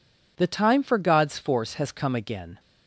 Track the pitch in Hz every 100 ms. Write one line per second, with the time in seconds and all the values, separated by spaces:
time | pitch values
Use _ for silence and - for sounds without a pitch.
0 | _ _ _ - 180 - 214 269 269 226
1 | 175 156 151 - - 123 110 - 143 -
2 | 143 123 107 104 85 95 _ _